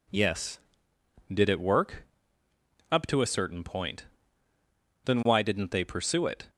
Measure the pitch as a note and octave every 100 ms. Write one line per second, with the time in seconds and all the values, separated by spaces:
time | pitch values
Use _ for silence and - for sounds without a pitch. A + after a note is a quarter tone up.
0 | _ F#2+ G2+ E2 - - _ _ _ _
1 | _ _ _ G2 G2+ F2+ F#2 A#2+ G3+ -
2 | - _ _ _ _ _ _ _ _ D#3+
3 | - C#3 A#2 - F2+ E2+ E2 F#2+ E2+ -
4 | - _ _ _ _ _ _ _ _ _
5 | - B2 A#2 A2 G#2 G2 F#2+ F#2+ F2+ F2+
6 | - E3+ E3+ - -